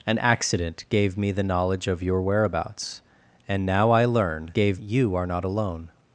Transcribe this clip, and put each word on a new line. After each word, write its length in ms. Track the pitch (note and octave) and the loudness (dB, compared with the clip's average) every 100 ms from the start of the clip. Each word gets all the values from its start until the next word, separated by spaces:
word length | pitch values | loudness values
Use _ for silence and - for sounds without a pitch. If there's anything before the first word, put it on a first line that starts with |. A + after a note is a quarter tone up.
| - | -2
"An 100 | A2 | 0
accident 680 | A#2+ A#2 - F2+ E2+ - - | 2 2 0 -2 -2 -6 0
gave 280 | G#2+ G2+ F#2+ | 2 2 0
me 140 | G2+ | -2
the 120 | G2 | 0
knowledge 440 | G2 F2+ F#2 F#2+ G2 | 0 0 0 0 -2
of 140 | F2 | -2
your 200 | F2+ F#2 | 0 0
whereabouts, 800 | F#2 G#2 G#2 E2 - - - - _ _ _ _ - | 2 2 0 0 -6 -10 -14 -14 _ _ _ _ -6
and 180 | G2 F#2+ | -2 0
now 240 | F#2+ A2+ | 2 4
I 160 | A#2 A#2+ | 4 4
learn 480 | A#2 F#2 D#2 D#2+ | 2 0 -2 -4
gave 280 | F#2+ G#2 F#2 | 0 2 0
you 340 | G2+ A#2+ A#2+ | -2 0 0
are 120 | F2+ F2+ | 0 -2
not 180 | F2 | -2
alone. 460 | F#2+ G#2 G2+ D#2+ E2 _ _ | -2 -2 -4 -6 -12 _ _